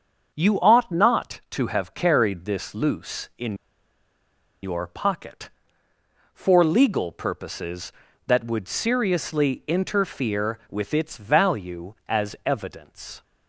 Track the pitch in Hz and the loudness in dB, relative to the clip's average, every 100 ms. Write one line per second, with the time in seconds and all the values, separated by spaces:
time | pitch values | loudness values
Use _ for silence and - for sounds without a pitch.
0 | _ _ _ - 180 214 190 240 - 170 | _ _ _ 0 0 4 6 4 4 2
1 | 214 226 - - _ - 120 107 90 - | 4 2 -4 -16 _ -4 0 -2 -4 -2
2 | 175 143 110 90 92 98 - 107 147 90 | 2 4 2 0 -4 -4 -4 -2 -2 -2
3 | - - - _ 120 101 _ _ _ _ | -8 -12 -12 _ -6 -6 _ _ _ _
4 | _ _ _ _ _ _ 95 87 87 - | _ _ _ _ _ _ -6 -4 -6 -4
5 | 202 185 - - - _ _ _ _ _ | -4 -4 -12 -16 -20 _ _ _ _ _
6 | _ _ _ _ - 180 160 190 269 139 | _ _ _ _ 4 6 6 4 4 2
7 | 87 - 104 87 87 - 85 87 - _ | -4 -4 -6 -4 -8 -8 -8 -8 -12 _
8 | _ _ - 123 117 113 95 - 226 254 | _ _ 2 2 2 -4 -4 -6 -2 0
9 | 208 175 - 156 147 131 - 180 185 202 | 0 -2 -2 0 0 0 -2 -2 0 -2
10 | 190 - 120 104 107 113 _ 104 104 151 | -2 -2 -2 0 -2 -4 _ -6 0 -2
11 | 160 - 104 151 196 120 90 87 90 - | -2 -10 2 4 4 0 -6 -8 -10 -16
12 | - 107 104 - - 127 95 82 76 - | -4 -2 -2 -4 -4 -2 -4 -12 -20 -20
13 | - - _ _ | -18 -18 _ _